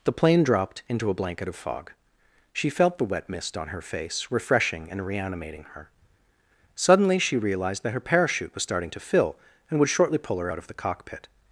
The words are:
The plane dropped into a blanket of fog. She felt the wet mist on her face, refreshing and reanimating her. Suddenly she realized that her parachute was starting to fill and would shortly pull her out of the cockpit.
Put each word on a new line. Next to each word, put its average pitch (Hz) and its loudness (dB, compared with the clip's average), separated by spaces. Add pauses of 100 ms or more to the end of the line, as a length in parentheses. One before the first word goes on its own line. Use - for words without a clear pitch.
The - 2
plane 165 4
dropped 104 0
into 113 -2
a 95 0
blanket 90 -4
of 90 -8
fog. 69 -8 (600)
She - -2
felt 180 2
the 127 0
wet 95 -6
mist - -8
on 80 -6
her 85 -8
face, - -8
refreshing 110 0
and 95 -6
reanimating 90 -6 (100)
her. 73 -18 (840)
Suddenly 190 6
she - 0
realized 98 0
that 113 -2
her 123 -4
parachute 165 0
was - -8
starting 87 -2
to - -12
fill 110 2 (340)
and 160 0
would 143 4
shortly 160 2
pull 101 -4
her 87 -2
out 85 -4
of - -16
the - -16
cockpit. - -8 (240)